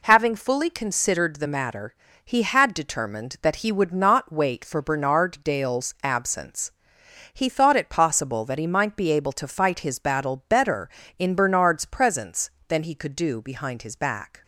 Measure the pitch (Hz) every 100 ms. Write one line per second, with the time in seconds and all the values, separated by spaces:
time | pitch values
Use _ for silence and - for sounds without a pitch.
0 | - 220 233 220 - 269 330 - 214 -
1 | - 175 170 147 147 143 127 202 110 _
2 | _ _ - 240 202 262 269 170 143 -
3 | 110 107 120 - 156 - 220 196 185 185
4 | 196 240 - 156 143 120 - 156 143 151
5 | 143 151 180 - - 143 131 123 - -
6 | 139 123 123 - 69 - - _ _ _
7 | _ - - - 262 - 277 269 - -
8 | 160 - 135 113 113 135 160 185 208 208
9 | 170 151 143 - 143 - 190 175 156 123
10 | 143 135 139 131 _ 233 247 110 - -
11 | - _ 185 185 196 185 180 160 - -
12 | 254 156 95 - - _ _ 160 165 147
13 | 147 139 165 113 135 123 139 120 113 -
14 | 143 107 - -